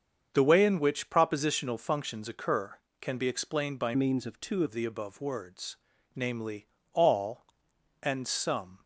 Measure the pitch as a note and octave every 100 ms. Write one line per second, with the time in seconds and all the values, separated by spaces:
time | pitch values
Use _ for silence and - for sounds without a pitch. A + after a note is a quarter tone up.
0 | _ _ _ C#3+ C#3 F3 G#3 F#3 C#3+ C#3+
1 | - E3+ E3 D3 D3+ - C3+ A#2 - C#3
2 | - A2 G#2+ - - B2 G2 - _ _
3 | - B2+ B2+ B2 - D3+ C#3+ C3 A#2+ B2+
4 | C3+ C3 A#2 - - G3 D3 A2+ A#2 A2
5 | G#2 - C#3+ B2 F2+ F2+ - - _ _
6 | _ - B2 A#2 A2 G#2 _ _ _ -
7 | E3 G#2 G2+ B2 _ _ _ _ _ _
8 | D3 C3+ B2 - - B2+ F2+ F#2+